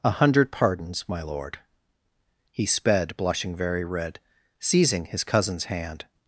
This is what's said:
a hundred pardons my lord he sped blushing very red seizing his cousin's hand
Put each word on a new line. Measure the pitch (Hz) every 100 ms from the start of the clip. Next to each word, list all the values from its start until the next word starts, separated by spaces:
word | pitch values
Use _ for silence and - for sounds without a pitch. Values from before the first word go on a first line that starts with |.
a | 117
hundred | - 143 135 131
pardons | - 110 87 85 90 -
my | 87
lord | 78 73 71 - _ _ _ _ _ _ _ _ _
he | -
sped | 104 - 113 101 85 -
blushing | 90 85 92
very | 87 90 90
red | 87 87 82 - _ _ _ _
seizing | - 180 156 95 80
his | 101
cousin's | - 110 98 87
hand | - 90 82 80 - _